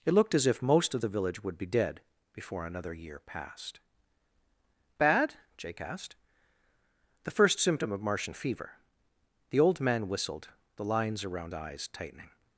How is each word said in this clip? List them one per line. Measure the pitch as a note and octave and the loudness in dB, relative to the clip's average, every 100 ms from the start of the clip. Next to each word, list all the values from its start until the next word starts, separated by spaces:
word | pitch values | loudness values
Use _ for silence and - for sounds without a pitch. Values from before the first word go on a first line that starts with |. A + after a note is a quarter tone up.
It | - | 6
looked | F#3+ G#3+ | 4 6
as | D#3 B2+ | 4 4
if | - | 2
most | B2+ D#3+ - | 4 4 4
of | B2+ | -2
the | A2 | -2
village | G2+ F#2 F2+ | 0 -2 -2
would | G2+ E2+ | -8 -6
be | F#2 | 0
dead | A#2+ F#2 D2+ _ _ _ | 2 0 -4 _ _ _
before | - - F#2 | -16 -10 -8
another | E2 F2 E2+ | -6 -6 -8
year | E2 E2 C#2+ | -10 -12 -14
passed. | - E2+ C#2+ - - - _ _ _ _ _ _ _ _ _ _ _ - | -12 -10 -10 -14 -16 -16 _ _ _ _ _ _ _ _ _ _ _ 2
"Bad?" | D3+ F#3+ D4 - _ - | 4 6 2 -4 _ -12
Jake | E2+ - | -12 -8
asked. | D#2+ F3 - - _ _ _ _ _ _ _ _ _ _ | -8 -8 -12 -18 _ _ _ _ _ _ _ _ _ _
"The | - | -8
first | - G3+ - | 4 4 4
symptom | F#3 D3+ A#2 | 0 0 -2
of | G2+ | -4
Martian | G#2 G#2 - | -2 -2 -4
fever." | - C#3 A2 - - _ _ _ _ _ _ _ | -6 -4 -4 -8 -16 _ _ _ _ _ _ _
The | C3 | 4
old | E3 F3 | 4 4
man | C3 A#2 G2 | 0 0 -2
whistled, | F#2+ - D#2 - _ _ | -4 -4 -8 -12 _ _
the | - | -8
lines | G#2 A2 A2 G#2+ | -2 0 0 -4
around | G2+ F2 E2 | -6 -6 -6
eyes | E2+ D#2 C#2+ - | -8 -10 -10 -12
tightening. | - D#2+ - E2 _ _ | -10 -10 -12 -20 _ _